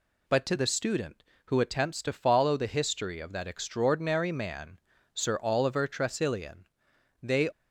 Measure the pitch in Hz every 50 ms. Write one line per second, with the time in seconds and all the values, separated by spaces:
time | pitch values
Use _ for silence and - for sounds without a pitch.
0 | _ _ _ _ _ _ 139 135 - - 180 147 131 - - - - 220 220 143
1 | 101 78 - _ - _ _ _ _ - 135 127 117 - - 135 135 165 156 -
2 | - 147 139 - - 131 120 127 139 151 147 135 127 113 - 147 147 - - -
3 | 107 92 85 80 78 87 95 92 90 90 87 - - - - 117 117 131 151 156
4 | 160 160 156 160 170 180 170 139 110 92 76 69 76 78 92 - _ _ _ _
5 | _ _ _ - - 120 110 - - 113 110 120 131 131 131 143 139 135 - -
6 | 135 127 - - 160 143 123 98 82 71 - 95 - _ _ _ _ _ _ _
7 | _ _ _ _ - 120 131 135 151 - - _ _ _